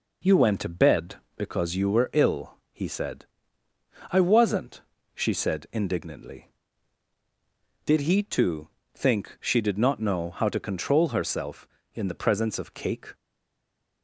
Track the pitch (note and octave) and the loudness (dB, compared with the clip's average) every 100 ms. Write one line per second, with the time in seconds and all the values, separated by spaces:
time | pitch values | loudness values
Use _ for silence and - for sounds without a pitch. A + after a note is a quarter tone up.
0 | _ _ F#3 F#3+ A2+ G2 F#2 E2+ C#3+ F2+ | _ _ 4 6 6 2 -4 2 4 4
1 | F2 - _ - G2+ G2+ F2 F2+ G2 G#2+ | -2 -18 _ -10 -6 -2 -2 0 2 2
2 | B2 D3+ A#2+ D2+ D2 _ _ _ F2+ - | 2 2 2 0 -8 _ _ _ -8 -4
3 | D2 B1+ - _ _ _ _ _ _ - | -6 -6 -18 _ _ _ _ _ _ -20
4 | - F#3+ F3+ A3 A3 A2 C#2 - _ _ | -2 0 4 4 4 -2 -6 -20 _ _
5 | _ - - G2 F#2 D#2 - A2+ G2 F2 | _ -4 -2 0 -2 -2 -4 -4 -2 -4
6 | D#2+ C#2 A1+ C2 _ _ _ _ _ _ | -6 -14 -14 -16 _ _ _ _ _ _
7 | _ _ _ _ _ _ _ _ - D3+ | _ _ _ _ _ _ _ _ 0 2
8 | C#3+ G3 G3+ - G#2 D#2 D#2 _ _ _ | 2 0 0 0 0 -2 -10 _ _ _
9 | C#3 G#2+ - - - B2 G#2 G2 B2 C#3 | 0 0 -4 -12 -2 0 0 0 0 0
10 | G#2+ F#2 E2+ - G#2+ G#2 - F#2 - C#3+ | -2 -2 -4 -2 -2 -2 -6 -8 0 0
11 | E3 A#2 E2 F2+ D2 - - _ _ - | 2 -2 -4 -6 -6 -12 -20 _ _ -6
12 | F#2+ E2+ - G#2 A2+ - F2 - F#2 A#2 | -6 0 0 2 0 -4 -10 -6 -4 -4
13 | - - _ _ _ _ _ _ _ _ | -10 -20 _ _ _ _ _ _ _ _